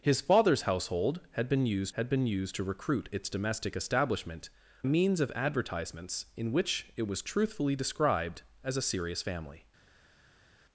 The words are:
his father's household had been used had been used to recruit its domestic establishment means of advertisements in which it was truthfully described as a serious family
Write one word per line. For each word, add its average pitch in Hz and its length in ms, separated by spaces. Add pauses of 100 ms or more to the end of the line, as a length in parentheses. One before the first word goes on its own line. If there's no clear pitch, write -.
his 143 180
father's 196 440
household 92 680
had 123 140
been 135 200
used 98 260
had 123 140
been 131 200
used 95 280
to 98 80
recruit 98 460
its 101 180
domestic 104 480
establishment 107 760 (340)
means 175 360
of 131 140
advertisements 92 920 (100)
in 113 160
which - 440
it 117 60
was 98 200
truthfully 175 520
described 117 680 (200)
as 135 140
a 131 60
serious 87 400
family 80 460 (1080)